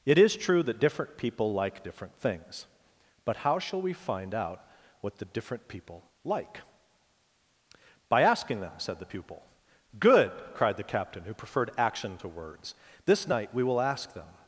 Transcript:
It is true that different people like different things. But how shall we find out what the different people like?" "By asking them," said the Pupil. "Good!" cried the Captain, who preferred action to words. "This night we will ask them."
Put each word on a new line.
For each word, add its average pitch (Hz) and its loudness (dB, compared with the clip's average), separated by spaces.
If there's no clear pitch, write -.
It 147 6
is 208 8
true 175 2
that 117 -2
different 147 0
people 110 0
like 98 -2
different 92 -14
things. - -6
But 110 0
how 151 0
shall 190 -4
we 185 -2
find 95 -6
out 92 -6
what 101 -8
the 104 -8
different 113 -8
people 85 -16
like?" - -6
"By 120 6
asking 175 2
them," 85 -10
said - -8
the - -12
Pupil. - -14
"Good!" 196 4
cried 107 2
the - -10
Captain, 95 -4
who 104 -10
preferred 117 -4
action 110 -2
to 95 -12
words. 82 -14
"This 196 2
night 113 -2
we 123 0
will 123 2
ask 135 -4
them." 82 -16